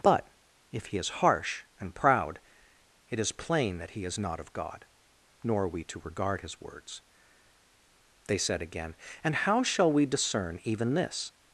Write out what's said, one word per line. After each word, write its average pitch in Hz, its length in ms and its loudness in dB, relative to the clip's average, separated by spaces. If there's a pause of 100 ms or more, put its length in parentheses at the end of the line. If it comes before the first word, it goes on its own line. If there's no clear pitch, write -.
But, 165 240 6 (440)
if - 160 -8
he 104 100 -4
is 87 120 -2
harsh - 540 2 (160)
and 90 140 -10
proud, 101 460 4 (680)
it 120 100 -2
is 107 120 0
plain 123 460 0
that 85 140 -10
he 101 140 -6
is 90 120 -4
not 87 220 -2
of 78 140 -14
God, - 320 -8 (580)
nor 107 200 2
are 92 40 0
we 82 180 -4
to - 140 -12
regard 95 420 -2
his - 200 -12
words." - 400 -14 (1200)
They 104 120 0
said 87 240 -2
again, 82 340 -8 (280)
"And 156 100 2
how 214 280 2
shall 175 300 4
we 147 140 6
discern 101 580 -2
even 113 300 0
this?" - 380 -4 (220)